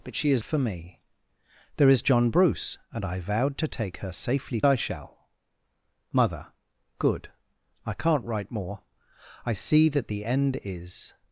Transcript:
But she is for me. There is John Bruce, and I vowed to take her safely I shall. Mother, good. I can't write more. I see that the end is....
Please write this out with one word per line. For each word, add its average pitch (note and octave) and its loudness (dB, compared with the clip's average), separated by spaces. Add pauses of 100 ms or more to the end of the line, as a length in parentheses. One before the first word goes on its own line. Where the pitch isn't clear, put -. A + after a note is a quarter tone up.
But A#2+ -12
she D3 2
is B2+ 2
for - -2
me. F2+ -4 (720)
There C#3 6
is C3+ 6
John A#2+ 4
Bruce, E3 2 (140)
and G#2 -4
I F2 -4
vowed A2 -2
to D#3+ -2
take G#2 -6
her F#2 -6
safely B2 -2
I C#3 6
shall. - -8 (840)
Mother, G#2+ 0 (500)
good. G2+ 0 (560)
I G#2+ -4
can't D3+ 0
write G#2+ -6
more. G2 -6 (640)
I A#2+ -2
see D#3 4
that C#3 -2
the G#2 -4
end C3+ 0
is.... F2 -6 (160)